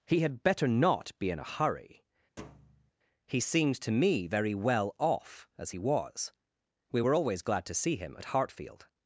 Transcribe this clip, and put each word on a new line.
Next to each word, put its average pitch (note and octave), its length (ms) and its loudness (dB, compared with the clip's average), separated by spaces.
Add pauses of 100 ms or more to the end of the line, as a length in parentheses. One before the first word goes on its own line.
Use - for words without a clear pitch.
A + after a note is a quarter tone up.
"He F3+ 140 2
had C#3+ 240 -2
better F#3 240 4
not B2 520 2
be F#2+ 100 0
in E2 100 -2
a - 100 -10
hurry. - 540 -4 (1200)
He B2 140 0
seemed D3+ 400 0
to A#2 100 -4
me A#2 360 2
very G#2 280 0
well G#2 440 0
off - 480 -2 (120)
as F2 120 -10
he F2+ 100 -10
was. A#2 540 -4 (600)
We A#2 100 2
were B2+ 140 4
always C3 280 0
glad G2 260 -2
to E2+ 80 -8
see E3 220 0
him E2+ 200 -10
at - 80 -14
Hartfield." - 640 -4 (180)